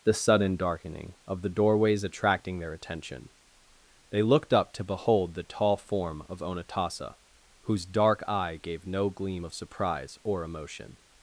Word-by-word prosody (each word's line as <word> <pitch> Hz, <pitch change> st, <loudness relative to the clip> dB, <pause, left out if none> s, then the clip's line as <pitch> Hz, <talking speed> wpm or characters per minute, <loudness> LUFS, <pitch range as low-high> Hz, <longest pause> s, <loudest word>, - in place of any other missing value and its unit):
The 110 Hz, -, +6 dB
sudden 100 Hz, -4 st, +5 dB
darkening 90 Hz, 0 st, -5 dB
of 95 Hz, -2 st, -6 dB
the 100 Hz, -, -1 dB
doorways 105 Hz, +1 st, +4 dB
attracting 95 Hz, -2 st, +1 dB
their 85 Hz, -2 st, -7 dB
attention, 80 Hz, -, -11 dB, 0.8 s
they 105 Hz, +1 st, +2 dB
looked 145 Hz, +8 st, +5 dB
up -, -, +5 dB
to -, -, -6 dB
behold 95 Hz, -2 st, +1 dB
the 90 Hz, -, -6 dB
tall 100 Hz, +3 st, +1 dB
form 85 Hz, -6 st, -4 dB
of 90 Hz, 0 st, -11 dB
Onatassa, 90 Hz, -1 st, -5 dB, 0.5 s
whose 105 Hz, -5 st, -1 dB
dark 110 Hz, +2 st, +4 dB
eye 90 Hz, -6 st, -1 dB
gave 85 Hz, +3 st, -8 dB
no 100 Hz, +2 st, 0 dB
gleam 95 Hz, -2 st, -6 dB
of 85 Hz, -, -11 dB
surprise -, -, -5 dB
or 95 Hz, -5 st, -2 dB
emotion. 80 Hz, -3 st, -12 dB
95 Hz, 155 wpm, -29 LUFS, 85-105 Hz, 0.8 s, The